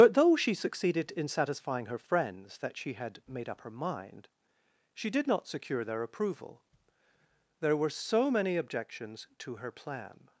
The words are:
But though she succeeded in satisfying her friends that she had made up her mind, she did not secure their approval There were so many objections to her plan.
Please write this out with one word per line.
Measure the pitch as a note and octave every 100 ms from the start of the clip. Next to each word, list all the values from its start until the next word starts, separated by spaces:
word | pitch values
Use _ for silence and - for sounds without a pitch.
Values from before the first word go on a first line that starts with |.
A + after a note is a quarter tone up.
But | A#3
though | C4+ E4+
she | D#4+ -
succeeded | F#3+ F3+ - F3+ E3 D#3
in | - D3
satisfying | - C#3 C#3 - B2
her | G#2+ A#2
friends | - F3 B2 F#2 G2 -
that | C3
she | - C#3+
had | A2 A#2+ G2 -
made | C3 A#2
up | G2+
her | A#2
mind, | A2+ E3 A#2+ F#2+ G#2 - _ _ _ _ _ _
she | - A3
did | B3 C#4+
not | G#3+ -
secure | D3+ - C3
their | A2 A2+
approval | A#2 - G#3 E3 - - _ _ _ _ _ _ _ _ _ _
There | D#3 D3+
were | D3+
so | - - A3+ C#4
many | A#3 F#3+ F3
objections | C3+ A#2+ A2+ - G#2+ A2 - _
to | - A2
her | A#2+
plan. | - - C3+ G2+ - C3 _